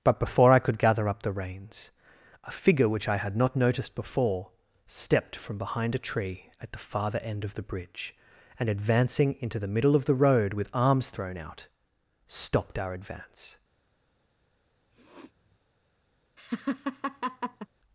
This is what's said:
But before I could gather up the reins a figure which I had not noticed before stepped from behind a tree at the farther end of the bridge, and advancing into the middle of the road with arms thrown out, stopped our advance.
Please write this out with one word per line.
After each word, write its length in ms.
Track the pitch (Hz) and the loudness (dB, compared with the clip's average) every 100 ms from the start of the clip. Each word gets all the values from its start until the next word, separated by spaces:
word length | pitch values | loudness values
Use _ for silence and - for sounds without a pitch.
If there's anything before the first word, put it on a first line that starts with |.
But 160 | - 117 | 2 2
before 320 | 110 - 123 | 0 6 8
I 80 | 127 | 8
could 200 | - 110 | 4 2
gather 280 | 113 110 104 | 2 2 -2
up 160 | 101 | -2
the 80 | 107 | -6
reins 600 | 98 92 92 101 - - _ _ _ - - | -6 -8 -12 -14 -14 -14 _ _ _ -20 -20
a 80 | - | -16
figure 380 | - - 147 113 | 2 2 6 4
which 180 | 107 - | 2 0
I 100 | 101 | -2
had 180 | 104 | -2
not 200 | 104 127 | 0 2
noticed 380 | 135 123 120 - | 4 2 2 -4
before 540 | - - - 120 92 95 _ _ _ - | -8 -6 0 0 -2 -6 _ _ _ -8
stepped 480 | - - 135 - | -6 2 2 0
from 220 | - - 101 | -16 -10 -8
behind 380 | 101 117 117 | -6 -2 -2
a 40 | 127 | -2
tree 500 | - 123 95 90 - _ | -4 -4 -4 -8 -16 _
at 120 | - | -14
the 80 | - | -14
farther 400 | - 104 104 110 | -6 -4 -2 -4
end 240 | 113 104 | -6 -6
of 100 | 101 | -6
the 80 | - | -8
bridge, 540 | 101 95 87 - - _ _ - _ - | -8 -8 -8 -12 -12 _ _ -20 _ -4
and 80 | 113 | -2
advancing 680 | 101 104 113 127 - 139 - | 0 2 4 4 2 2 0
into 200 | 117 110 | -6 -4
the 80 | 101 | -2
middle 280 | 107 143 | 2 4
of 100 | 147 | 4
the 80 | 131 | 2
road 400 | 131 139 127 101 | 4 4 4 2
with 160 | 104 101 | -2 -4
arms 380 | 127 127 135 - | 0 2 2 0
thrown 260 | - 92 90 | -6 -8 -8
out, 300 | 80 - - _ _ _ _ _ _ | -12 -16 -20 _ _ _ _ _ _
stopped 500 | - - 117 - - | -6 0 0 0 -8
our 160 | 95 | -6
advance. 680 | 92 101 - - - - - _ _ _ _ _ _ _ _ _ _ _ _ _ _ _ - - _ _ _ _ _ _ _ _ _ _ _ - 226 - 269 277 254 277 - 247 - 247 _ 208 _ _ | -8 -12 -16 -16 -18 -18 -18 _ _ _ _ _ _ _ _ _ _ _ _ _ _ _ -20 -20 _ _ _ _ _ _ _ _ _ _ _ -10 -6 -6 -6 -8 -8 -12 -8 -10 -6 -10 _ -20 _ _